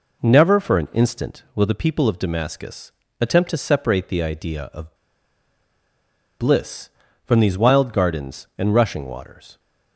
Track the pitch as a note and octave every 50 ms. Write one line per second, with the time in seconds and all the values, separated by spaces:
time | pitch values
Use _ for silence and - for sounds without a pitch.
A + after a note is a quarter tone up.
0 | _ _ _ _ - A#2 A#2+ C#3 E3 F3 G3+ G3+ - - - F2 D2+ - - A2+
1 | B2 A#2 - - - - - - _ _ _ G#2+ G2+ F#2+ G#2+ - - D#3+ D3+ -
2 | C#3+ A2+ F2+ - - E2+ E2 E2 D#2+ D#2 - - - - - - - - _ _
3 | _ _ _ _ A#2+ - - E3+ F3+ - - D3 - - D#3 - - B2 G#2 F#2+
4 | F#2 - F#2+ E2+ E2 D#2+ D#2 D2+ - E2 D#2 D2 C#2 - - D2 E2 D#2+ _ _
5 | _ _ _ _ _ _ _ _ _ _ _ _ _ _ _ _ _ _ _ _
6 | _ _ _ _ _ _ _ _ A#2+ C3+ D3 - - - - - - _ _ _
7 | _ _ _ _ _ - A#2+ A2+ A2 G2+ F2+ F#2+ A2 B2 C3+ C#3 C3+ B2 A2+ G#2
8 | F#2 F2 D#2+ D2+ C#2 C2+ - - - _ _ - F#2+ G#2 G#2 A#2+ A#2 G2 - D2+
9 | C#2 C2 B1 B1+ C2+ - - - - - - _ _ _ _ _ _ _ _